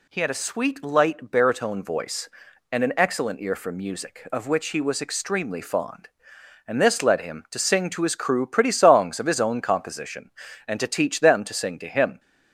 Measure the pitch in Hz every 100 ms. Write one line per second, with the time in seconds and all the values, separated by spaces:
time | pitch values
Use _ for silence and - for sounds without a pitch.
0 | _ 185 156 135 - 226 269 269 143 147
1 | 156 156 123 123 127 120 110 101 90 78
2 | - - - - - _ _ 123 127 -
3 | 180 - 120 76 98 92 92 90 98 90
4 | - - - 123 117 156 - 160 139 135
5 | 143 - - 196 139 87 - 92 - -
6 | - _ - - - - - 113 220 -
7 | 127 95 87 78 _ 131 - 190 180 -
8 | 165 - - 127 131 - 247 - 175 123
9 | 90 - 135 147 110 120 - 95 - 78
10 | 71 - - - - - - 107 127 -
11 | 147 - 156 113 101 - 98 90 85 135
12 | 120 90 _ _ _